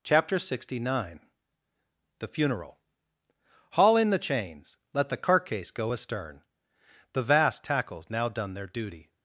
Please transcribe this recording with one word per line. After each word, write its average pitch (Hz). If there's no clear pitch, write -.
CHAPTER 160
sixty 127
nine. 117
The 113
Funeral. 110
"Haul 214
in 220
the 196
chains! 90
Let 139
the 131
carcase 170
go 113
astern!" 87
The 131
vast 143
tackles 120
now 117
done 101
their 98
duty. 95